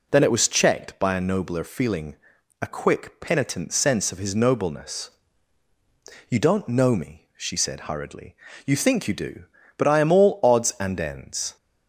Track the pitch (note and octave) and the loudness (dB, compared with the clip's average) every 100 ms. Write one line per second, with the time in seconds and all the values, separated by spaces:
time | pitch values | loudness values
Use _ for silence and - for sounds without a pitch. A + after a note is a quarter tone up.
0 | _ C#3+ C#3+ A2 - - E3+ G2+ - - | _ 4 4 2 0 2 2 2 -8 -2
1 | F#2+ F#2 F#2 F#2+ F2 E2+ D#2 - B2 F2 | -2 0 0 -2 -2 -6 -6 -4 -2 -2
2 | D2+ - _ _ _ _ - - - D#3 | -6 -16 _ _ _ _ -10 -2 0 0
3 | - _ - E3 A#2+ F#2 D#2+ - D3 A#2 | -4 _ -2 0 0 -6 -4 -2 0 0
4 | - F#2 G2+ G2+ A#2+ B2+ F2+ C2+ C#2 - | -2 -6 -4 2 2 2 -2 -6 -12 -12
5 | - _ _ _ _ _ _ _ _ _ | -12 _ _ _ _ _ _ _ _ _
6 | - - _ A#2+ D3+ G3+ - A#2+ B2+ G#2+ | -20 -20 _ 0 2 0 0 2 2 2
7 | D2 D#2 _ _ - F2+ - - - D2+ | -4 -14 _ _ -8 -4 -4 -6 -8 -8
8 | C#2+ - - _ - - - C#3 B3+ B3 | -8 -14 -18 _ -20 -10 -2 2 2 0
9 | - F#2 D2+ - - _ _ - C#3 D3+ | -2 -4 -6 -8 -20 _ _ 0 2 4
10 | D3+ F#3 G3+ - B2 A#2+ A2+ - F#2+ F#2+ | 4 6 6 4 4 4 2 -4 -4 -2
11 | D#2 C2+ - - - - _ _ | -4 -8 -12 -8 -10 -12 _ _